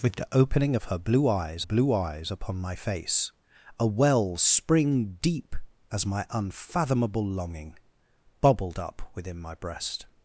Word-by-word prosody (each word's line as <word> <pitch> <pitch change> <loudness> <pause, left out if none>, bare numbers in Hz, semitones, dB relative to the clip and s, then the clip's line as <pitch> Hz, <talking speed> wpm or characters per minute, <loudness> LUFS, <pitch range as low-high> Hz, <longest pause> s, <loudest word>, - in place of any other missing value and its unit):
With 125 -2 0
the - - -7
opening 135 +1 +3
of 105 -6 -3
her 95 - -4
blue 120 +11 +2
eyes 85 -6 -1
blue 120 +9 +2
eyes 80 -6 -3
upon 95 0 -7
my 90 0 -6
face, - - -1 0.5
a 115 - +2
well 110 -5 +3
spring 130 - +4
deep 165 -4 -2 0.4
as 100 - -1
my 100 0 -3
unfathomable 115 - -2
longing, 85 -5 -7 0.6
bubbled 100 - +3
up - - -10
within 90 -1 -10
my 80 -1 -11
breast. 85 0 -7
100 Hz, 145 wpm, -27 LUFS, 90-130 Hz, 0.6 s, spring